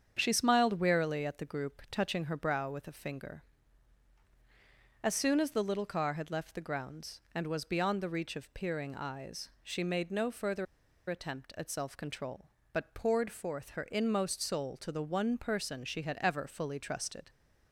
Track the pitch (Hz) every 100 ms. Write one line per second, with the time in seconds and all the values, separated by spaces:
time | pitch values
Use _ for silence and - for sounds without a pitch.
0 | _ - - 220 240 240 233 190 180 170
1 | 156 151 147 - 151 147 143 - - -
2 | 196 180 151 156 156 139 135 143 - 147
3 | 147 139 - 156 - _ _ _ _ -
4 | _ _ _ _ _ - - - - _
5 | 214 - 269 285 302 220 202 196 202 175
6 | 151 147 156 160 - - 165 143 131 151
7 | - - _ 170 160 160 - 170 185 202
8 | 185 165 170 151 - - 185 160 143 135
9 | 143 135 135 - - _ - - 175 175
10 | 175 202 233 - 202 196 190 _ _ _
11 | - 170 165 135 131 - 160 - 139 -
12 | 147 - 131 - - _ _ 165 - -
13 | 226 226 226 - 180 147 - - - 214
14 | 226 208 190 - - 160 135 - - 156
15 | 151 185 220 240 - 208 - 131 123 -
16 | 151 147 185 147 147 - 151 143 - 143
17 | - - - _ _ _ _